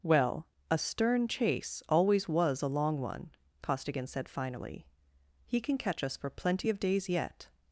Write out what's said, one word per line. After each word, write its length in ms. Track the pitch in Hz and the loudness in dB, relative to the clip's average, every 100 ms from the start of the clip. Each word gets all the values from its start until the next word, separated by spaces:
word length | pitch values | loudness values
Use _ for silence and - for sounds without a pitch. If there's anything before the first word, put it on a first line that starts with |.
"Well, 440 | 160 156 123 - - _ _ | 4 4 4 0 -8 _ _
a 80 | 160 | -2
stern 500 | - - 226 247 233 | -2 0 2 2 0
chase 560 | - 214 123 - - - | 0 0 0 -4 -12 2
always 400 | 156 196 202 196 | 4 6 2 2
was 340 | 160 165 131 | 2 2 2
a 60 | 143 | 0
long 320 | 143 151 151 | 0 0 0
one," 320 | 120 - - _ _ _ | -4 -6 -10 _ _ _
Costigan 440 | - 135 - 135 127 | -4 -4 -2 -4 -4
said 220 | 135 131 | -6 -6
finally. 580 | - 131 123 - - - _ _ _ _ _ | -6 -6 -6 -8 -10 -16 _ _ _ _ _
"He 160 | - 240 | -4 -2
can 160 | 233 277 | 0 -2
catch 260 | 202 - | -2 -2
us 140 | 135 - | -4 -4
for 120 | - | -8
plenty 400 | - 180 185 226 | -2 0 2 0
of 100 | 202 | 0
days 300 | 185 196 185 | 0 0 0
yet 400 | 175 - - - _ _ | -2 -2 -8 -20 _ _